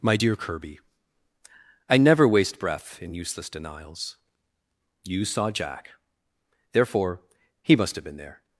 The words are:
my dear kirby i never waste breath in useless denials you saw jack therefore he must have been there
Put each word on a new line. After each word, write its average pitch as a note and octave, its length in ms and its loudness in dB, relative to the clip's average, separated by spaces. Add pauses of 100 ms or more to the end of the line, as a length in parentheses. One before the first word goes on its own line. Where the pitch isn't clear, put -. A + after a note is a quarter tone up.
my A2 140 4
dear A2 220 0
kirby D#2 420 -10 (1080)
i C3 80 6
never D3 300 8
waste G#2 340 2
breath D#2+ 420 -8
in E2+ 140 -12
useless E2+ 340 -10
denials D#2 680 -14 (880)
you F#2+ 220 -4
saw G#2+ 260 -4
jack D2 400 -10 (800)
therefore G2 500 0 (400)
he D#3+ 120 4
must G#2 200 -2
have D2+ 100 -12
been D2 120 -14
there D2 260 -18 (180)